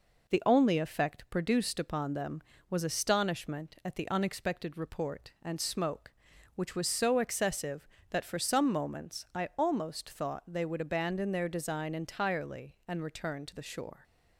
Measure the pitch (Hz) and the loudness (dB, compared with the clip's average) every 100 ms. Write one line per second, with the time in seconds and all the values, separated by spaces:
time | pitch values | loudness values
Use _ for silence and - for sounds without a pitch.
0 | _ _ _ 190 - 262 254 160 156 - | _ _ _ 2 8 8 8 4 2 0
1 | 151 - - 175 165 240 - - 160 151 | 0 0 -4 0 4 4 2 -2 -2 -2
2 | 143 143 143 151 - - _ 180 165 - | -2 -2 -4 -6 -10 -20 _ -2 0 -2
3 | - 202 196 165 - 147 160 - 180 - | 2 4 4 -2 -4 -6 -8 -8 -8 -4
4 | - 190 190 - - - 165 156 160 - | 0 2 2 0 -4 -2 -6 -6 -6 -2
5 | 151 143 - _ 170 165 - - 165 - | -4 -4 -14 _ -8 -4 -2 0 -2 -2
6 | - _ _ - - - 180 180 170 - | -12 _ _ -20 -14 -6 -4 -2 -2 2
7 | 233 247 226 - 196 - 147 127 - - | 4 4 2 2 2 2 -4 -6 -10 -20
8 | - - - 131 - 262 285 170 147 143 | -4 -4 -2 -4 2 4 4 2 -2 -6
9 | 160 - - 180 180 - 330 269 160 - | -10 -12 -8 -4 -4 0 2 2 -2 -8
10 | - - 143 143 - 170 165 165 156 165 | -12 -6 -4 -4 -6 -2 -2 -2 -2 0
11 | 165 185 202 185 175 170 160 156 156 160 | 0 0 0 0 0 -2 -2 -2 -2 -4
12 | 160 - 196 175 143 127 139 - - 175 | -6 -2 0 0 -4 -10 -12 -16 -6 -4
13 | 156 - 165 143 147 - - - - - | -4 -4 -6 -6 -10 -12 -10 -8 -10 -12
14 | _ _ _ | _ _ _